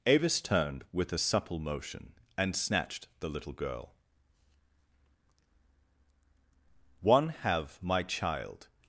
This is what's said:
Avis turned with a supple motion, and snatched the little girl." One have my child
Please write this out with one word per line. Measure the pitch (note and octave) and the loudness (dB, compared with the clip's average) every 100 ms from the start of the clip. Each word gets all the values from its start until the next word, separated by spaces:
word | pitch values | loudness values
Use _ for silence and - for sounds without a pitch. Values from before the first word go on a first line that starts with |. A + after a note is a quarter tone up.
| A#2+ | 6
Avis | D3 E3 - | 4 4 0
turned | - F#2+ D2 C2+ - | 2 2 2 -4 -4
with | F2 F2+ | -2 0
a | E2+ | 0
supple | - G#2+ - E2 | 2 0 0 -6
motion, | D#2 C#2+ - - - - _ - | -4 -4 -6 -14 -16 -20 _ -2
and | F#2+ F#2 | -2 0
snatched | - G2 - - - _ | 0 0 -2 -10 -14 _
the | E2 | -6
little | D2 D2 | -6 -8
girl." | C#2+ C#2+ A#1+ A#1+ _ _ _ _ _ _ _ _ _ _ _ _ _ _ _ _ _ _ _ _ _ _ _ _ _ _ _ _ - - - | -6 -6 -6 -12 _ _ _ _ _ _ _ _ _ _ _ _ _ _ _ _ _ _ _ _ _ _ _ _ _ _ _ _ -20 -20 0
One | F#2 B2+ D#3+ | 6 6 4
have | D3+ G#2+ E2+ D2 - | -2 0 0 -2 -8
my | F2+ F#2 | 0 0
child | E2+ - F2+ D2 G1+ - - _ | 0 -4 -2 -4 -8 -14 -20 _